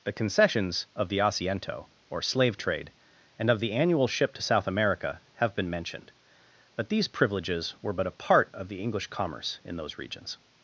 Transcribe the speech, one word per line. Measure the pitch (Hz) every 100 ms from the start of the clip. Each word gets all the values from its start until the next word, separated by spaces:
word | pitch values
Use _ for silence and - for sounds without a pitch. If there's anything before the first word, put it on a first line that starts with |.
The | -
concessions | - 110 - 214 110 95 85 -
of | - 92
the | 98
Asiento, | 104 - 90 95 - - - _ _
or | 85
slave | - 127 127 107
trade, | - 78 - _ _ _ _ -
and | 117
of | 110
the | 107
annual | 110 170 160 123
ship | - 143
to | -
South | - 110
America | 98 95 107 90 76 - _
have | - 117
been | 101 90
mentioned; | 85 85 - - _ _ _ _ _ _ -
but | 113
these | 220 -
privileges | - 120 98 87 85 82 -
were | 104
but | 90 92
a |
part | - - 175 -
of | 104 95
the | 95
English | 113 104 -
commerce | - 90 62 - -
in | - 85
those | 76 -
regions. | 65 - - - _ _